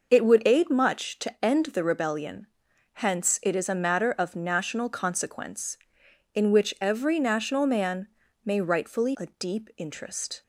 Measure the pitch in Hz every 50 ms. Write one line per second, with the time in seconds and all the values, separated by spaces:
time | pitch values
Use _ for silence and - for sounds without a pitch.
0 | _ _ 247 240 226 220 233 220 226 214 240 311 349 339 277 254 262 214 151 -
1 | - - - _ - - - _ - 220 277 311 311 285 - 185 165 165 165 160
2 | 165 156 151 147 147 165 190 196 208 _ _ _ _ _ _ _ _ _ _ -
3 | - 202 185 175 180 - - - - 196 185 185 180 - 190 180 175 175 175 180
4 | 214 240 240 - 180 170 - 170 170 175 175 175 185 - - 226 240 240 240 -
5 | - 180 175 - 160 156 - - - - 202 - - - - _ _ _ _ _
6 | _ - _ _ _ _ _ 214 208 208 208 214 202 - - - 190 196 214 226
7 | 262 302 330 330 269 233 214 220 220 - 269 277 285 277 247 214 190 185 185 185
8 | 196 _ _ _ _ _ _ _ _ 208 202 208 185 165 175 165 - - - 226
9 | 233 254 269 - 180 - _ _ - 180 190 220 220 - - - 175 156 - -
10 | - - 196 - - - - - _